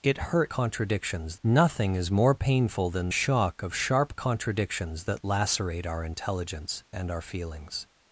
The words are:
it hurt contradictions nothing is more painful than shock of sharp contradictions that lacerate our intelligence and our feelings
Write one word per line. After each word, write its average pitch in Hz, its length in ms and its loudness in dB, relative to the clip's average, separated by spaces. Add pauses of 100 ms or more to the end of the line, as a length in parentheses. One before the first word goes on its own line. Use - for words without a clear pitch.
it 139 140 2
hurt - 360 0
contradictions 98 960 -2
nothing 117 540 4
is 90 140 0
more 117 240 6
painful 120 560 2
than 90 200 -2
shock 113 520 0
of 87 120 -6
sharp 139 400 0
contradictions 101 920 -2
that 101 200 -4
lacerate 98 600 0
our 82 200 -4
intelligence 82 800 -6 (100)
and 92 180 -4
our 85 100 -4
feelings 80 680 -10 (240)